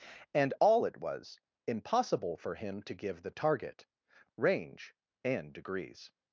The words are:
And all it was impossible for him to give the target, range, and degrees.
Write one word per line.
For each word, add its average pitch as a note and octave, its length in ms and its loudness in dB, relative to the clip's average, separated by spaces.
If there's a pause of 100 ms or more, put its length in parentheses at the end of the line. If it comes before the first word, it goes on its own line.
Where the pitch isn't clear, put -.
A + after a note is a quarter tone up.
(320)
And C#3 260 4
all G#3 260 8
it F2+ 120 -2
was C#2 420 -8 (280)
impossible A#2 720 0
for F2+ 180 -6
him G2 280 -8
to - 100 -10
give F2+ 280 -6
the F#2 100 -8
target, - 540 -2 (520)
range, A2+ 560 -2 (300)
and F2+ 300 -2
degrees. D#2+ 580 -8 (220)